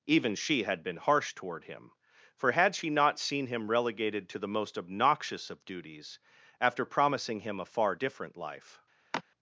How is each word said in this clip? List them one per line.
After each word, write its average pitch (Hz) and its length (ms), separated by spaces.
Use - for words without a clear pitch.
Even 131 300
she 127 280
had 92 200
been 85 140
harsh - 360
toward 85 320
him, 60 260
for 127 160
had 180 240
she 165 140
not 147 300
seen 143 280
him 113 220
relegated 110 600
to 104 100
the 101 80
most 104 300
obnoxious 104 720
of 87 160
duties 80 540
after 123 260
promising 131 560
him 101 180
a 90 60
far 104 300
different 95 440
life? 73 440